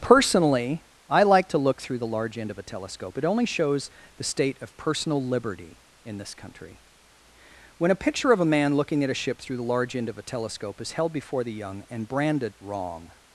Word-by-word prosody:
Personally, 160 - +6 0.3
I - - +6
like 190 -2 +7
to 160 - +2
look 135 -2 +2
through 125 -2 -6
the 120 - -4
large 115 +1 -4
end 110 -2 -6
of 105 - -10
a 100 - -11
telescope. 95 +8 -10
It 150 - -1
only 215 +8 +2
shows 140 -9 0 0.3
the - - -10
state 135 -1 0
of 115 - -15
personal 155 -2 -1
liberty 105 -10 -5 0.2
in 110 -3 -11
this 100 - -10
country - - -18 1.0
when 170 +2 +3
a - - +5
picture 295 - +2
of 235 - +7
a 175 - +3
man 145 -2 +4
looking 145 0 +1
at 135 - 0
a 130 - -1
ship 130 -3 -3
through 130 - -7
the 120 - -5
large 125 +1 -1
end 120 -2 -3
of 115 -3 -8
a 105 - -13
telescope 110 -3 -7
is 115 - -6
held 165 0 -1
before 140 -3 -4
the 120 -1 -8
young 100 -2 -10
and 115 -2 -7
branded 140 -5 -1
"wrong." 90 -4 -9
130 Hz, 215 wpm, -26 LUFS, 110-155 Hz, 1.0 s, like